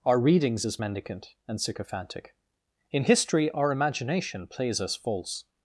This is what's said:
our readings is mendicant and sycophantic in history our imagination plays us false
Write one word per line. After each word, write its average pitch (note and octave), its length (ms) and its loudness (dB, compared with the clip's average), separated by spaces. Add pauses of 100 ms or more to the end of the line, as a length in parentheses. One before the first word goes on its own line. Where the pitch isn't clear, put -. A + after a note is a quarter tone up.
our B2 160 6
readings B2+ 460 4
is A2 160 -4
mendicant G2+ 560 -6 (140)
and A2 120 -6
sycophantic - 760 -8 (560)
in C#3 140 -2
history D#3 480 2
our C#3+ 200 0
imagination C3+ 720 -4
plays A#2+ 320 -4
us F#2+ 160 -4
false - 520 -6 (180)